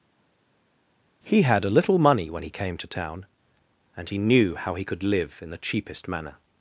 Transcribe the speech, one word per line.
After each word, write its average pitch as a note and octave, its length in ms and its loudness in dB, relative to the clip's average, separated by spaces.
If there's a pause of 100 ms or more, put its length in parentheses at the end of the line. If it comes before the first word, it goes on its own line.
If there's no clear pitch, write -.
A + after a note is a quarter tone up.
(1200)
He G#3 180 4
had A2+ 220 4
a G2 60 -2
little F3+ 300 4
money B2+ 300 4
when D#2+ 120 -8
he D#2 80 -10
came F#2 280 -6
to - 100 -12
town, E2+ 380 -8 (720)
and F2 120 -10
he G2+ 100 -6
knew G#2+ 380 4
how - 180 -6
he F#2 100 -6
could F2+ 200 -6
live G2 360 -2
in E2 100 -14
the E2+ 80 -12
cheapest - 500 -8
manner. D#2+ 300 -10 (240)